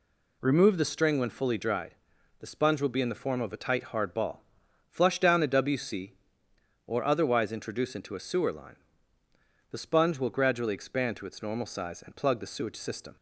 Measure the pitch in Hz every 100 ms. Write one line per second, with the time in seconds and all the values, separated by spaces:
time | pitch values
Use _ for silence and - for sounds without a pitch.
0 | _ _ _ _ 131 147 202 180 147 -
1 | 156 147 120 - 131 110 113 95 85 _
2 | _ _ _ _ - - 151 151 139 127
3 | 123 107 139 127 107 107 - 127 - 113
4 | 98 110 95 - _ _ _ _ _ -
5 | 180 - 180 170 147 135 135 139 - 98
6 | 98 _ _ _ _ _ _ _ - 120
7 | 139 151 147 120 104 110 - 104 127 104
8 | - 92 - 185 143 76 67 - _ _
9 | _ _ _ _ _ _ _ - - 160
10 | 165 139 123 - 135 123 117 98 - 131
11 | 123 104 95 - 107 113 113 - 87 85
12 | - - 139 117 98 - 113 - - -
13 | 78 -